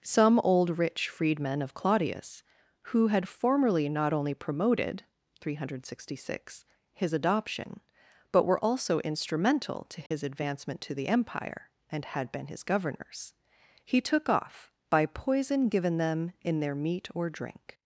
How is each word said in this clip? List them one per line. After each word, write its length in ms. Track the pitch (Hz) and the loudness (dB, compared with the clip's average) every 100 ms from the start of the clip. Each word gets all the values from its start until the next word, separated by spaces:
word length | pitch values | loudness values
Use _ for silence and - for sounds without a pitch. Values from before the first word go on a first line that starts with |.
Some 400 | - - 220 233 | 2 6 8 6
old 360 | - 180 175 170 | 6 4 4 2
rich 300 | 170 - - | 0 -2 -8
freedmen 520 | - 160 151 139 139 | 0 0 0 -2 -2
of 140 | 135 | -4
Claudius, 680 | - 190 214 143 92 - - _ _ _ _ | -2 2 2 0 -4 -12 -20 _ _ _ _
who 220 | - 233 226 | -2 2 4
had 200 | 208 185 | 2 0
formerly 600 | - 240 285 262 170 147 | -2 2 4 4 4 2
not 260 | 151 151 | 0 2
only 200 | 156 143 | 2 0
promoted 720 | 143 - 147 214 240 - 190 _ _ _ _ | -2 -4 0 2 2 0 -4 _ _ _ _
(three 140 | 160 | -6
hundred 320 | 147 139 135 | -6 -6 -8
sixty 440 | - - - 135 - | -10 -14 -10 -10 -6
six) 360 | - - - _ _ _ | -8 -10 -20 _ _ _
his 220 | - 175 | -4 0
adoption, 680 | 156 165 208 - - - - _ _ _ _ _ | 2 2 0 -2 -10 -10 -14 _ _ _ _ _
but 140 | 180 | 2
were 120 | - 185 | 4 2
also 400 | 214 254 - 165 | 2 0 0 0
instrumental 840 | 156 151 - 160 208 294 - - - | 0 -4 -4 2 2 2 -2 -8 -10
to 120 | - | -16
his 220 | - 151 | -8 -6
advancement 580 | 143 139 147 143 - 135 | -6 -6 -6 -6 -8 -10
to 140 | - | -6
the 120 | 139 135 | -6 0
empire, 600 | 240 226 - - - - _ _ | 0 0 -6 -8 -12 -16 _ _
and 140 | 156 | -8
had 260 | - 147 127 | -6 -6 -6
been 160 | 139 139 | -8 -10
his 160 | - | -12
governors, 720 | - 196 170 - - - - _ _ _ _ _ | -4 -2 -2 -8 -14 -16 -16 _ _ _ _ _
he 160 | - 254 | 0 0
took 260 | - - - | 2 0 2
off 440 | 170 - - - _ _ | 0 0 -18 -20 _ _
by 160 | 160 | 2
poison 640 | 156 - - 269 269 277 247 | 2 -2 0 0 0 0 2
given 280 | 196 175 165 | 2 0 0
them 340 | 160 160 170 - | 0 -2 -4 -6
in 180 | 170 160 | -2 -2
their 140 | 147 | -2
meat 320 | 143 156 180 - | -2 -2 -4 -6
or 160 | 170 170 | -6 -6
drink. 480 | 151 120 - - _ | -6 -10 -12 -20 _